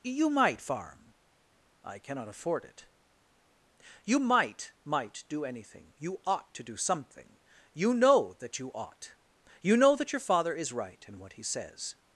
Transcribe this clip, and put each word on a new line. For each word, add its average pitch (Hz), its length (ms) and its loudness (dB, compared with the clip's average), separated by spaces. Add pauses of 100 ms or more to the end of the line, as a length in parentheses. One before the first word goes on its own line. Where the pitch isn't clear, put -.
"You 277 260 0
might 247 320 2
farm." - 520 -8 (720)
"I 101 160 -12
cannot 131 280 -8
afford 143 380 -4
it." - 220 -20 (1160)
"You 247 160 2
might, 233 540 0 (100)
might 139 460 -4
do 151 160 -4
anything. 104 520 -12
You 175 280 -8
ought - 300 -2
to - 80 -12
do 117 120 -12
something. 147 640 -6 (360)
You 202 200 2
know 233 460 6
that - 200 -10
you 131 140 -8
ought. - 420 -12 (460)
You 202 160 6
know 277 180 8
that 285 160 -4
your 277 80 -4
father 170 340 2
is 143 200 -6
right 101 340 -6
in 101 120 -16
what 95 140 -16
he 110 100 -16
says." - 520 -8 (200)